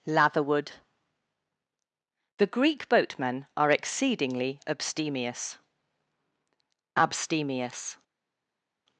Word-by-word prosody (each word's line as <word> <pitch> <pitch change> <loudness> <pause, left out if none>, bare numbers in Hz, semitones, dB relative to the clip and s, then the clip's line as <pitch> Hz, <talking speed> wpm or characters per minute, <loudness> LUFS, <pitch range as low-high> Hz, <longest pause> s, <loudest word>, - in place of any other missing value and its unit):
Latherwood.' 150 -1 +3 1.7
'The 205 -3 +5
Greek 270 - +1
boatmen 135 - +1
are 150 0 +4
exceedingly 140 - 0
abstemious 145 -5 -4 1.4
abstemious. 135 -6 0
150 Hz, 55 wpm, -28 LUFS, 130-160 Hz, 1.7 s, The